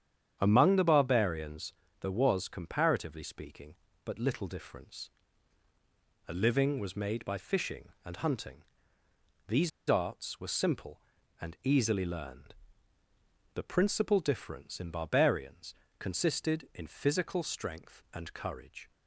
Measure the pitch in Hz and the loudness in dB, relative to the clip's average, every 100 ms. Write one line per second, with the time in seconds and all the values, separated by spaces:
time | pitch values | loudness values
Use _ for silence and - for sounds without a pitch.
0 | _ _ _ _ 101 110 160 196 170 151 | _ _ _ _ 6 8 8 6 6 6
1 | 131 123 98 80 76 76 - _ _ _ | 6 4 4 0 -6 -8 -12 _ _ _
2 | 95 95 131 95 - - 82 - 160 127 | -4 2 2 2 -2 -10 -8 0 0 0
3 | 82 78 78 - 73 - 76 87 _ _ | -4 -10 -12 -12 -14 -12 -18 -18 _ _
4 | - - 127 - 92 90 - 67 - - | -10 -2 -2 -2 -6 -8 -10 -16 -16 -16
5 | - _ _ _ _ _ _ _ _ _ | -16 _ _ _ _ _ _ _ _ _
6 | _ _ - 85 113 123 139 139 98 101 | _ _ -8 2 2 4 2 0 -4 -2
7 | 101 113 - 98 - 190 - 69 - _ | -2 -2 -4 -6 -2 -4 -4 -10 -12 _
8 | - - 160 123 - - _ _ _ _ | -12 -4 -2 -2 -6 -14 _ _ _ _
9 | _ _ _ _ - 117 170 _ - 104 | _ _ _ _ -2 0 0 _ 0 0
10 | 87 - - - 92 - 185 143 73 76 | 0 -6 -12 -10 -6 -2 0 0 -6 -18
11 | _ _ _ _ 85 - 127 143 107 101 | _ _ _ _ -10 -4 2 2 4 0
12 | 90 85 69 65 - - - _ _ _ | 0 -2 -6 -12 -20 -20 -20 _ _ _
13 | _ _ _ _ _ - - - 202 - | _ _ _ _ _ -10 -2 0 2 0
14 | 202 202 151 127 - 69 - - 87 82 | 2 2 2 -2 -6 -12 -10 -10 -6 -4
15 | 80 131 151 85 69 - - - _ _ | 0 4 4 2 -6 -16 -20 -20 _ _
16 | 98 95 170 - - 160 - - 80 - | -6 0 0 0 -4 -4 -6 -12 -12 -2
17 | 143 160 170 185 - - 90 80 - - | 0 0 -2 -4 -4 -6 -8 -8 -16 -20
18 | _ 87 82 - 95 67 65 - - _ | _ -10 -10 -6 -6 -6 -14 -18 -20 _